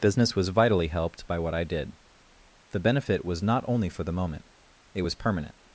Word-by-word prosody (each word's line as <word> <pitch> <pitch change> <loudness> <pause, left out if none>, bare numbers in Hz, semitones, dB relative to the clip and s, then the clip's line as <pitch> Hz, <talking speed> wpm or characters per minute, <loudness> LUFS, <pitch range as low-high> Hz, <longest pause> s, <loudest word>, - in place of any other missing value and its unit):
Business 115 +3 +4
was 95 -1 +2
vitally 100 -4 +5
helped 85 0 -4
by 85 - -2
what 85 0 -2
I 85 +1 0
did. 80 - -4 0.8
The - - -3
benefit 115 -6 +2
was 85 0 -3
not 115 +5 +2
only 120 -7 +1
for - - -7
the 80 - -4
moment. 90 -4 -4 0.5
It 95 - -2
was 85 -2 0
permanent. 90 -4 -2
90 Hz, 200 wpm, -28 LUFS, 85-115 Hz, 0.8 s, vitally